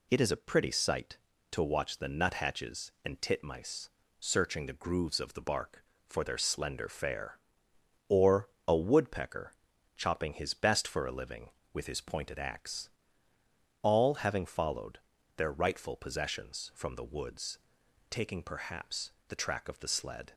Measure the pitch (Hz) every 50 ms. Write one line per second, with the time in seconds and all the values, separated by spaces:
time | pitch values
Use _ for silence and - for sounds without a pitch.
0 | _ _ 123 131 127 95 85 - _ - - 165 - 67 - - - - 73 65
1 | - _ - _ _ _ _ _ _ _ - - 82 73 76 73 73 - - -
2 | 80 69 69 76 87 90 - - - 69 - - - 58 - - - - _ _
3 | - 76 69 - - - - - - 73 64 62 - - - - - - _ _
4 | _ _ _ _ - - - 98 92 - - 82 73 67 67 - - 87 87 90
5 | 87 78 - - 67 67 - 69 65 - 71 69 - - - - _ _ _ _
6 | _ _ - - - - - - - - - - 73 73 69 62 55 - - -
7 | 73 69 62 50 52 53 - _ _ _ _ _ _ _ _ _ _ _ _ _
8 | _ _ 101 95 95 95 95 101 101 _ _ _ _ - 82 80 80 98 131 160
9 | 139 - - 85 65 - - 50 50 - _ _ _ _ _ _ _ _ _ -
10 | - 87 85 - 82 78 73 - 82 - - _ - 107 107 - - - - 80
11 | 67 64 64 64 65 67 62 57 57 - _ _ _ _ - 78 73 - 65 -
12 | - - - 78 71 - - 76 71 67 55 - _ - - - - - _ _
13 | _ _ _ _ _ _ _ _ _ _ _ _ _ _ _ _ - 107 107 110
14 | 120 135 147 - - 104 104 98 87 - - - 82 78 67 58 50 52 - -
15 | _ _ _ _ _ _ _ - 80 78 69 73 87 92 - - - - - -
16 | - - 67 76 73 73 - - - - - - - - _ - - 71 64 62
17 | 60 58 78 73 69 62 - - - - - - _ _ _ _ _ _ _ _
18 | _ _ - 120 107 - 101 87 - - - - - - 87 - - _ - -
19 | - - _ _ _ _ - - - - 71 - - - - - - - - -
20 | - - - - - - -